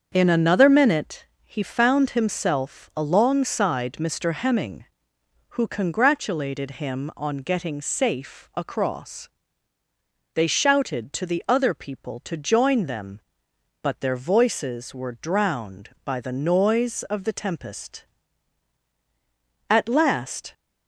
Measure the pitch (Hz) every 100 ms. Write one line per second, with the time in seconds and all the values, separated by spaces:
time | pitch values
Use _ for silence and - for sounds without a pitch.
0 | _ 190 180 165 165 185 285 285 269 156
1 | - - - _ _ - 202 - 240 277
2 | 269 240 220 - 190 143 135 - - -
3 | 151 180 247 277 254 - 190 131 127 -
4 | 160 - 170 156 262 233 113 80 - _
5 | _ _ _ _ _ - 233 - 185 165
6 | 262 302 - 160 139 135 139 - 143 131
7 | 147 - 147 139 131 180 170 147 - -
8 | 254 131 139 - - - 175 - 170 73
9 | - - - _ _ _ _ _ _ _
10 | _ _ _ - 165 - 277 277 269 135
11 | 110 - 170 170 - 254 247 165 - 135
12 | - 120 - 160 143 220 269 262 151 117
13 | 98 101 _ _ _ _ _ _ 143 -
14 | 131 127 131 208 240 - 131 120 - 131
15 | 127 117 160 196 202 135 104 95 107 _
16 | - 127 127 127 156 180 202 226 240 -
17 | - 208 190 - 202 165 117 - - -
18 | _ _ _ _ _ _ _ _ _ _
19 | _ _ _ _ _ _ _ 226 - 262
20 | 320 139 120 - - _ _ _